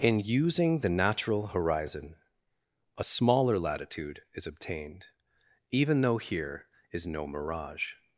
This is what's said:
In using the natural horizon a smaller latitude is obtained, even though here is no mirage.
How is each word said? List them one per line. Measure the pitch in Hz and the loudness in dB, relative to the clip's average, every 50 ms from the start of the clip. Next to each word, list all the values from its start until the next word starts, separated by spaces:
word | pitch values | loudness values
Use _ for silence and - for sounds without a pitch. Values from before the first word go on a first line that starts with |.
In | - 117 113 107 | 6 4 4 4
using | 98 107 117 131 156 170 160 - 170 165 165 156 | 2 2 2 2 2 2 2 2 2 2 2 2
the | 123 95 | 2 2
natural | 85 90 92 101 107 - - - 107 104 107 | 2 4 4 2 2 0 0 0 0 0 -2
horizon | 101 - 92 82 82 78 78 78 73 - 76 71 78 80 _ _ _ _ _ _ _ _ _ _ _ _ _ _ _ _ | -2 -2 0 2 2 0 0 -2 -4 -6 -8 -10 -12 -16 _ _ _ _ _ _ _ _ _ _ _ _ _ _ _ _
a | - | -4
smaller | - - - - 123 117 123 135 131 123 110 92 | -4 -2 0 2 4 4 4 4 4 4 2 2
latitude | 82 78 73 71 71 - - - 78 73 71 - _ _ - | 0 -2 -2 -4 -8 -10 -8 -8 -8 -8 -10 -14 _ _ -10
is | 78 - | -8 -8
obtained, | 80 76 _ - - 90 78 76 73 78 92 - - _ _ _ _ _ _ _ _ _ _ _ _ - | -8 -8 _ -8 -8 -6 -8 -8 -10 -14 -16 -20 -20 _ _ _ _ _ _ _ _ _ _ _ _ 0
even | 127 143 147 156 139 131 | 2 2 4 4 4 4
though | 123 117 110 | 4 2 2
here | - - 95 82 76 69 71 73 - _ _ _ _ _ - | 0 -4 -4 -4 -2 -4 -8 -10 -14 _ _ _ _ _ -8
is | 87 82 | -6 -4
no | 87 78 78 76 | -4 -4 -4 -4
mirage. | 71 71 73 73 80 82 82 73 71 73 - - - - _ _ _ _ | -6 -6 -6 -4 -4 -4 -6 -6 -8 -8 -8 -8 -8 -8 _ _ _ _